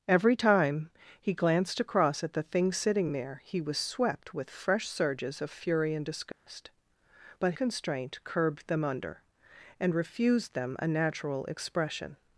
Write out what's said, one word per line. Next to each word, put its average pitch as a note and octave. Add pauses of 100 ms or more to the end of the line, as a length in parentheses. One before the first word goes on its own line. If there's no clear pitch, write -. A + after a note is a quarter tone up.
Every G3
time D#3+ (300)
he F#3+
glanced E3+
across F3
at D#3
the D#3
thing F#3
sitting G3
there C3+
he F3+
was D3+
swept -
with -
fresh -
surges C#3
of D3
fury D#3
and D3+
disgust. - (680)
But F3
constraint D3+
curbed D#3+
them D#3
under, C3 (560)
and F3+
refused A#3
them B2+
a D#3+
natural D#3
expression. - (200)